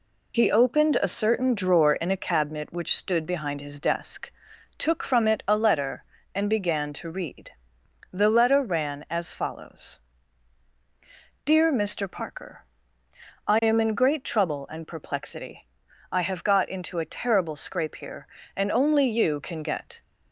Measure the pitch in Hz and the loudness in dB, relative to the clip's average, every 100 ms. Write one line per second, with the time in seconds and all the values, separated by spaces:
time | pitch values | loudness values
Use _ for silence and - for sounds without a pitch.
0 | _ _ _ - 233 226 240 302 311 285 | _ _ _ 0 2 4 4 4 2 2
1 | 196 - 214 - 262 220 185 175 151 - | 2 2 2 0 0 0 4 4 4 2
2 | 180 190 - 170 147 151 151 175 165 - | -2 -4 0 0 0 -4 -6 -6 0 -2
3 | - 175 160 170 147 147 143 143 156 - | 0 -2 -2 -4 -4 -6 -8 -2 0 0
4 | - - - _ - - _ _ - 320 | -4 -8 -10 _ -20 -20 _ _ -2 -2
5 | - 247 220 214 - 214 220 151 139 127 | 0 2 2 0 0 2 2 2 -2 -6
6 | _ _ _ 196 202 214 180 156 147 143 | _ _ _ -4 0 0 0 -2 -4 -6
7 | 165 175 170 - - - _ _ _ _ | -8 -6 -8 -10 -20 -20 _ _ _ _
8 | - 185 208 226 247 277 233 165 147 143 | -14 0 2 4 4 2 0 -2 -2 -6
9 | - 170 170 - 147 - - - - - | -6 -4 -4 -4 -6 -6 -16 -14 -14 -14
10 | _ _ _ _ _ _ _ _ _ _ | _ _ _ _ _ _ _ _ _ _
11 | _ - _ _ - 311 320 262 208 - | _ -20 _ _ 2 4 4 2 0 -2
12 | - - 220 - - - _ _ _ _ | -4 -6 -10 -10 -14 -16 _ _ _ _
13 | _ _ - - - 214 220 226 220 208 | _ _ -20 -10 0 2 4 2 2 2
14 | 254 302 - 220 175 143 - 160 160 165 | 2 2 -2 0 2 0 -6 -10 -10 -10
15 | - 143 - - 123 117 _ _ _ - | -6 -2 0 -2 -6 -14 _ _ _ -20
16 | - 180 170 180 - 196 - 185 175 175 | -4 -2 -2 -2 2 2 2 -6 -4 -4
17 | 160 - 247 208 165 147 - 175 156 - | -4 -6 0 2 0 -6 -4 -4 -4 -6
18 | 143 - - - - - 202 185 294 294 | -12 -12 -14 -20 -12 -4 0 2 4 4
19 | 269 220 180 147 - 160 156 107 - - | 2 2 2 0 -4 -6 -4 -6 -8 -18
20 | _ _ _ | _ _ _